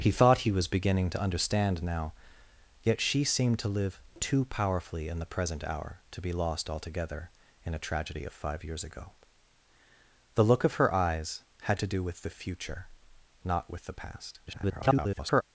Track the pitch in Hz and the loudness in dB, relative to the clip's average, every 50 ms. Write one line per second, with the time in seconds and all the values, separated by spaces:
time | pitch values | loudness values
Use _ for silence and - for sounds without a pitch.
0 | - 107 98 - 123 123 127 - - 113 98 95 87 - - 95 92 98 95 95 | 2 2 6 8 8 8 8 6 4 0 2 2 0 2 0 0 2 4 4 4
1 | 92 87 - - 101 95 87 80 - - - 104 104 98 92 80 80 87 85 82 | 2 0 0 0 0 0 0 -2 -2 0 2 2 2 2 0 0 -2 -2 -2 -2
2 | 78 78 - - - - - - - - - - - - - - - 113 110 - | -4 -6 -8 -12 -20 -20 -20 -20 -20 -20 -20 -20 -20 -20 -20 -2 0 0 2 2
3 | - - - 139 147 - - - 127 123 117 - - 104 98 104 101 95 - - | 0 0 0 0 2 2 2 2 4 2 2 2 0 -2 0 0 0 -2 -4 -8
4 | - - - - - - 139 135 127 127 - - 104 95 92 90 - - - 82 | -20 -20 -6 -6 -2 2 2 2 2 0 0 0 0 2 2 0 -2 -4 -6 -6
5 | 78 78 85 82 82 - - - 90 85 82 76 80 80 78 76 - - 85 - | -4 -4 -4 -4 -6 -4 -2 -2 -2 -2 -2 -4 -4 -4 -4 -4 -6 -8 -12 -14
6 | _ - - - 90 90 87 85 85 82 78 - - - 78 78 - 85 80 87 | _ -14 -12 -6 -4 -4 -2 0 0 0 -2 -4 -4 -6 -6 -6 -6 -6 -6 -6
7 | 82 80 76 78 85 - _ _ _ _ _ _ - 82 80 80 - - - 76 | -4 -4 -6 -10 -10 -12 _ _ _ _ _ _ -6 -4 -4 -4 -4 -4 -4 -4
8 | 76 - - - - - - - - 76 78 78 82 80 80 78 - 80 - - | -4 -4 -6 -6 -8 -8 -10 -6 -6 -6 -4 -4 -6 -8 -8 -8 -8 -10 -10 -14
9 | - - - _ - _ _ _ _ _ _ _ _ _ _ _ _ _ _ _ | -14 -14 -18 _ -20 _ _ _ _ _ _ _ _ _ _ _ _ _ _ _
10 | _ _ _ _ _ _ _ - 107 107 123 - - 165 - - 139 - - 95 | _ _ _ _ _ _ _ 4 6 6 6 6 4 0 4 4 2 4 4 4
11 | 90 85 82 80 80 - - - _ _ _ _ - - 104 - 107 92 - 95 | 2 2 0 -2 -4 -8 -10 -12 _ _ _ _ -2 -2 0 0 0 -2 -2 -2
12 | 90 87 85 - - 92 - - - 92 87 - - - 71 - - - - - | -2 -4 -6 -6 -10 -10 -10 -8 -8 -8 -8 -6 -8 -8 -8 -10 -10 -14 -18 -20
13 | - - - - - _ _ _ - 92 87 85 - - - 78 - - 95 - | -20 -20 -20 -20 -20 _ _ _ -2 0 0 0 0 -4 -10 -10 -10 -10 -10 -10
14 | - - - - - - - - _ - - - - 98 - - - 135 139 135 | -12 -12 -12 -12 -14 -16 -18 -16 _ -16 -10 -2 -2 -2 -2 2 4 4 4 4
15 | - 101 95 - 71 - - 131 - _ | 2 0 -2 -2 0 2 2 2 2 _